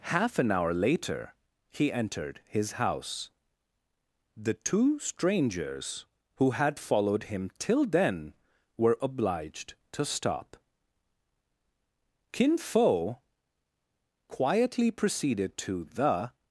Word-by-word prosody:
Half 230 +9 +1
an 110 - +3
hour 85 -3 +2
later 85 - 0 0.4
he 145 -2 0
entered 105 - -4
his 105 0 -2
house. - - -3 1.1
The 110 0 -2
two 260 - +2
strangers, 125 - -1 0.3
who 130 0 +4
had 145 +2 +1
followed 105 0 +1
him 95 -2 -6
till 245 +9 +3
then, 160 - +1 0.4
were 115 0 +4
obliged 105 - -3 0.2
to - - -2
stop. - - -3 1.8
Kin 300 +9 +4
Fo 235 -9 +3 1.1
quietly 240 -1 +2
proceeded 135 - -1
to 90 -4 -5
the - - 0
120 Hz, 100 wpm, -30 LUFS, -, 1.8 s, who